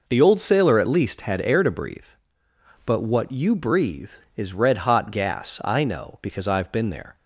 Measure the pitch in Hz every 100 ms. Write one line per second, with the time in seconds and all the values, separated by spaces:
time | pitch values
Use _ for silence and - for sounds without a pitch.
0 | _ 123 165 208 - 196 175 110 95 170
1 | 127 - - 95 - 156 160 82 64 -
2 | - _ _ _ _ _ _ _ - 113
3 | 110 117 - 131 175 214 120 175 127 73
4 | - - _ - 98 92 123 110 104 117
5 | 104 101 98 - - - - 123 147 76
6 | - - 98 - 95 95 90 113 113 69
7 | - -